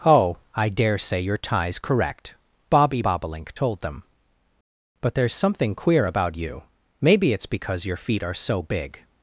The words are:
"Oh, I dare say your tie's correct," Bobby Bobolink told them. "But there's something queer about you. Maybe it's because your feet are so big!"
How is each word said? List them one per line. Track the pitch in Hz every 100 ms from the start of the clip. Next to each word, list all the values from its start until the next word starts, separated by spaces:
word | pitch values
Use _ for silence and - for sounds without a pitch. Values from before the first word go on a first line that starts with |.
"Oh, | 165 147 90 85 _
I | - 110
dare | 98 110 101
say | - 92
your | 92 104
tie's | - 101 87 90
correct," | - 127 80 - - _ _ _ _
Bobby | 147 143 131
Bobolink | 101 87 85 80 76
told | - 135 101
them. | 80 71 _ _ _ _ _ _ _ _ _ _
"But | 120
there's | - 120
something | - 196 208 117 98
queer | - 165 95
about | 101 87 82
you. | 80 - _ _ _ _
Maybe | 143 208 180
it's | 104 -
because | - - 92 92
your | 87
feet | - 104
are | 87
so | 90 - 101
big!" | 82 95 67 - _ _